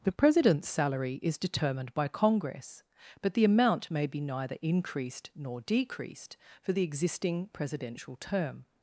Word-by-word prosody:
The 195 - +2
President's 285 - +6
salary 135 -3 -1
is 160 -3 -1
determined 135 -8 -2
by 150 0 0
Congress, 215 +7 0 0.4
but 195 -2 -1
the 225 - +7
amount 220 -3 +4
may 145 -2 0
be 145 +1 -7
neither 135 -2 -5
increased 160 -6 -3
nor 125 -5 -8
decreased 240 - -3 0.2
for 190 - -2
the 190 0 +1
existing 175 +3 -2
presidential 140 - -7
term. 165 -3 -4
155 Hz, 145 wpm, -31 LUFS, 135-195 Hz, 0.4 s, the